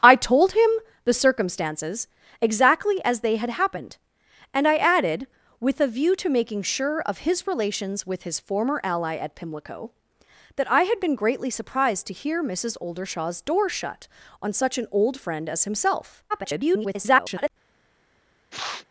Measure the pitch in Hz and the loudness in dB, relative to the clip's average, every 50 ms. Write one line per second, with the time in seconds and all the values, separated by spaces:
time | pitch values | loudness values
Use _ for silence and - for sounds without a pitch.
0 | - 240 262 262 - - 254 277 349 381 - 427 453 440 453 440 - _ _ _ | 10 10 8 8 6 4 6 6 6 6 6 4 4 4 4 2 -2 _ _ _
1 | _ 240 240 - - 262 254 - 196 180 - - 170 156 156 - 156 156 196 240 | _ 0 0 4 4 2 2 2 -2 -2 -2 -4 -4 -4 -4 -6 -6 -6 -6 -8
2 | - _ _ _ _ _ - _ 233 220 220 208 262 254 311 - - 415 403 381 | -10 _ _ _ _ _ -4 _ 0 0 4 6 6 6 6 4 0 -2 -2 0
3 | - 240 247 208 - 220 220 214 226 240 226 - 381 381 - 175 127 - - _ | 0 -2 -2 0 0 -2 0 0 -2 -4 -2 -2 -2 -2 -2 -8 -12 -12 -18 _
4 | _ _ _ _ _ _ _ _ - _ - 269 285 302 311 302 - 339 359 349 | _ _ _ _ _ _ _ _ -20 _ -2 2 2 4 2 4 4 4 4 4
5 | 226 165 156 190 269 _ _ _ _ _ _ _ 226 262 - - 294 254 214 247 | 2 0 -2 -4 -6 _ _ _ _ _ _ _ -2 -2 2 2 0 0 0 0
6 | 294 339 381 - - 359 269 240 233 - 220 208 185 - - - 269 285 302 320 | 0 0 0 0 0 0 0 0 0 0 -4 -6 -4 -4 -4 -4 -2 -2 -2 -2
7 | - - 190 - - 302 370 349 - 392 370 254 214 202 202 - 208 196 196 202 | -2 -2 -4 -2 -2 -2 -2 0 -2 -4 -2 -2 -2 -2 -4 -4 -6 -6 -6 -6
8 | - 185 185 180 - 175 165 - _ - 196 202 226 262 294 - - 190 175 170 | -4 -6 -6 -6 -6 -8 -8 -8 _ -2 -2 0 0 0 -2 -2 -2 -2 -2 -2
9 | 170 160 160 - 127 151 _ - 175 165 151 151 _ - 113 82 - 240 _ _ | -2 -2 -4 -4 -6 -8 _ -10 -10 -10 -10 -10 _ -12 -12 -12 -12 -14 _ _
10 | _ _ _ _ _ _ _ - - _ _ - 269 - 240 277 359 370 466 392 | _ _ _ _ _ _ _ -20 -20 _ _ -4 -2 2 4 2 4 2 0 0
11 | 370 330 277 202 202 220 220 - - 254 - - 214 - - 262 269 254 202 185 | 0 -2 0 0 0 0 0 0 -4 -6 -6 -6 -10 -6 -2 0 0 0 0 -2
12 | - - 185 - - 294 320 339 320 233 185 - - 233 202 - 175 175 170 180 | -6 -10 -12 -6 -4 -4 -2 -2 -2 -4 -4 -4 -6 -6 -8 -8 -10 -8 -8 -8
13 | 190 - - 175 160 170 175 - _ - 320 392 415 370 - - - 143 - _ | -8 -6 -6 -4 -4 -4 -6 -6 _ 0 0 2 2 0 -2 -6 -8 -8 -10 _
14 | - _ _ - - - - _ - 208 202 - 262 254 - 262 226 - - 202 | -20 _ _ -20 -20 -20 -16 _ -6 -6 -2 0 -2 -2 -2 -4 -6 -2 2 2
15 | 208 247 269 - - 180 160 151 160 165 143 170 - 202 214 - - 381 381 - | 2 2 0 -4 -6 -6 -6 -4 -4 -6 -4 -4 -4 -4 -4 0 0 0 0 0
16 | - - - _ _ _ 427 - - - 147 175 240 320 359 214 220 202 - - | -6 -12 -20 _ _ _ -8 -8 -4 -6 -4 -2 0 0 0 2 0 -4 -6 -4
17 | - 208 262 - - - - - 262 302 _ _ _ _ _ _ _ _ _ _ | 2 4 4 4 4 0 -4 -2 -2 -4 _ _ _ _ _ _ _ _ _ _
18 | _ _ _ _ _ _ _ _ _ _ - - - - - - - _ | _ _ _ _ _ _ _ _ _ _ -12 -10 -10 -10 -10 -12 -14 _